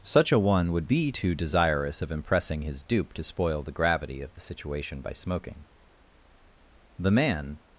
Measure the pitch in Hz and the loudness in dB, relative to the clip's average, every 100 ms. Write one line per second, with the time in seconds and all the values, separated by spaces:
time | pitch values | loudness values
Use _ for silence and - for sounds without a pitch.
0 | - - 160 123 101 95 85 85 78 151 | 6 4 6 4 4 4 2 0 0 0
1 | 147 - 92 80 82 87 85 73 71 - | 0 0 -2 0 0 2 4 2 -2 -4
2 | 78 78 - 92 - 78 76 67 - 117 | -6 -6 0 0 2 -4 -4 -8 -2 -2
3 | 78 - 80 - 85 76 71 - 85 80 | 0 -6 -6 -2 -2 -2 -6 0 2 2
4 | 73 67 67 - - - 73 73 71 69 | -2 -10 -12 -12 -12 -10 -6 -6 -6 -10
5 | - - - 87 - 76 - _ _ _ | -10 -8 -4 -4 -6 -16 -20 _ _ _
6 | _ _ _ _ - _ _ - _ - | _ _ _ _ -20 _ _ -20 _ -2
7 | 92 110 147 80 71 76 _ | 4 4 4 0 -4 -12 _